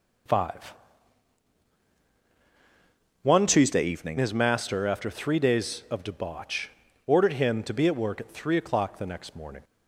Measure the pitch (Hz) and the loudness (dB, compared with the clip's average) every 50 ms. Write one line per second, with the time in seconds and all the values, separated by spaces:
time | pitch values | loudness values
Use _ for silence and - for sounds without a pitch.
0 | _ _ _ _ _ - 117 104 90 82 - - - - - - _ _ _ _ | _ _ _ _ _ 0 0 2 2 -2 -8 -12 -16 -20 -20 -20 _ _ _ _
1 | _ _ _ _ _ _ _ _ _ _ _ _ _ _ _ _ _ _ _ _ | _ _ _ _ _ _ _ _ _ _ _ _ _ _ _ _ _ _ _ _
2 | _ _ _ _ _ _ _ _ _ _ _ _ _ _ _ _ _ _ _ _ | _ _ _ _ _ _ _ _ _ _ _ _ _ _ _ _ _ _ _ _
3 | _ _ _ _ _ 131 160 185 202 196 - 156 135 - - 92 76 87 85 - | _ _ _ _ _ 6 6 6 6 6 6 6 6 6 4 0 0 0 -4 -6
4 | - 82 80 123 131 110 101 113 120 120 120 117 - - 104 95 101 101 98 - | -8 -6 -2 -2 -2 -2 0 2 2 2 2 0 -2 -4 -4 -2 -2 -2 -4 -4
5 | - 110 - - - 147 151 160 139 127 120 117 98 - - - - - 120 98 | -6 -10 -10 -6 -4 -2 0 2 4 4 2 2 0 -4 -10 -12 -8 -8 -10 -8
6 | 87 104 90 - 95 87 80 78 78 - - - - - - _ _ _ _ _ | -8 -10 -8 -8 -8 -8 -8 -12 -12 -8 -8 -8 -8 -10 -18 _ _ _ _ _
7 | _ - 139 175 190 190 147 127 143 120 113 110 107 - 107 120 151 175 160 120 | _ 2 4 4 4 2 2 2 0 0 0 -2 -4 -4 -2 0 0 0 0 0
8 | 110 104 98 - - - - - - 151 165 165 160 - - 110 101 95 - - | -4 -4 -4 -6 -10 -14 -14 -8 -4 -2 -2 -2 -2 0 0 0 0 -2 -6 -10
9 | 101 92 90 82 - - _ 82 78 73 67 67 - _ _ _ _ | -8 -8 -8 -10 -12 -16 _ -14 -14 -14 -14 -16 -20 _ _ _ _